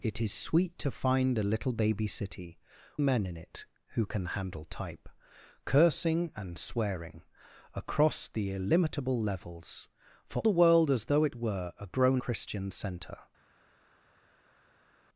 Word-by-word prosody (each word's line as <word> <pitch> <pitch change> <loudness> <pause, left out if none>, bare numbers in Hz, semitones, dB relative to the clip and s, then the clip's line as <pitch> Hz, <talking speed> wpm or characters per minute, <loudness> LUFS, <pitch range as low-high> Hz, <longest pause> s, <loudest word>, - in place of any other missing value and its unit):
It 110 -1 -4
is 110 -3 +4
sweet 165 - +3
to 140 - +2
find 130 -1 -1
a 110 - -1
little 110 +5 -3
baby 110 -1 -2
city, 90 -4 -1 0.4
men 130 -8 0
in 85 -2 -9
it 80 - -13 0.3
who 115 -3 -2
can 95 -4 -6
handle 90 -4 -7
type, 80 - -9 0.6
cursing 165 +3 +4
and 90 -5 -10
swearing 100 -8 +1 0.5
across 150 +1 +3
the 100 -3 -5
illimitable 130 - -1
levels 85 -5 -5 0.4
for - - -6
the 220 - +3
world 165 -4 +4
as 120 -5 +3
though 150 +1 +1
it 150 - -2
were 100 -7 -6
a 100 - -11
grown 130 +4 +1
Christian 105 -5 -1
centre. 90 -3 0
110 Hz, 135 wpm, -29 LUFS, 95-135 Hz, 0.6 s, is